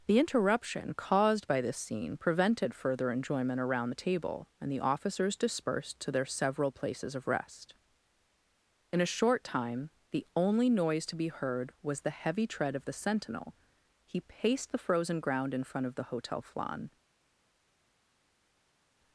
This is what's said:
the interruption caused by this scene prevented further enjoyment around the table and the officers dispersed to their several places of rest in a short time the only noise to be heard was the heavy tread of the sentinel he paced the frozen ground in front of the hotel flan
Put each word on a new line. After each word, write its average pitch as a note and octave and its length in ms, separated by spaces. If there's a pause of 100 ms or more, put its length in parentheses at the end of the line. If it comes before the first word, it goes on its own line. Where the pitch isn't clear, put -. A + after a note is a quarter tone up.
the G#3+ 120
interruption A3+ 720
caused G#3 540
by C3+ 140
this B2 160
scene A2+ 400
prevented F3+ 560
further B2+ 380
enjoyment B2+ 480
around B2 320
the B2 60
table - 520 (140)
and C#3 100
the C3+ 80
officers F#3+ 580
dispersed - 640
to - 120
their C3 140
several C#3 460
places - 440
of - 120
rest - 480 (1200)
in F3 80
a F3 140
short A#3 280
time B2 480 (200)
the D3 140 (100)
only G#3+ 360
noise D#3+ 340
to - 100
be E3 140
heard B2+ 440 (100)
was C#3+ 180
the D#3 100
heavy F#3 360
tread C#3 280
of C3+ 100
the C#3 80
sentinel - 600 (520)
he F#3 140
paced - 500
the B3+ 80
frozen E3+ 420
ground C3+ 320
in C3 100
front C3 220
of B2+ 100
the B2+ 100
hotel - 360
flan - 500 (2250)